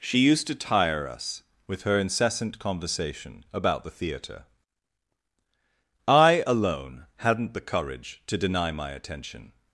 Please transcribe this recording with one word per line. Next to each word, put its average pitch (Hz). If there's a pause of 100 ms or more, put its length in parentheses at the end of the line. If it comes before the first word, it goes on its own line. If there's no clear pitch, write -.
She -
used 143
to 151
tire 80
us - (240)
with 95
her 101
incessant 110
conversation 82
about 90
the 78
theatre. - (1600)
I 156
alone 76 (120)
hadn't 113
the 101
courage 69
to 107
deny 90
my 73
attention. 69 (220)